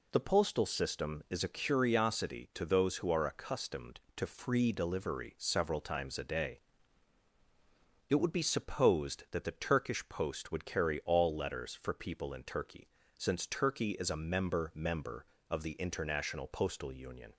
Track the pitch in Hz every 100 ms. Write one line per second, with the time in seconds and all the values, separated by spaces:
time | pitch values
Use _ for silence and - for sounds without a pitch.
0 | _ 135 - 196 202 - 107 - 85 -
1 | 76 76 - 90 92 - - 135 127 113
2 | 113 - 85 60 60 - 82 95 95 -
3 | 87 80 73 - - 131 - 69 60 -
4 | _ - 92 - - 123 120 95 85 92
5 | 98 65 58 - - 92 82 76 - 76
6 | 69 69 71 80 71 - _ _ _ _
7 | _ _ _ _ _ _ _ _ _ _
8 | _ 143 170 175 156 135 - - 127 85
9 | 71 - - 87 - - - 135 - 117
10 | - - 78 - - 80 - 98 82 73
11 | - 87 85 76 71 64 62 - - -
12 | - 82 73 65 - 78 - - - _
13 | _ _ - 90 - - 135 - 110 -
14 | 92 78 82 92 92 85 80 78 82 82
15 | 65 57 - _ _ 80 80 73 90 85
16 | 78 73 - 71 67 - 95 - 69 65
17 | 65 64 117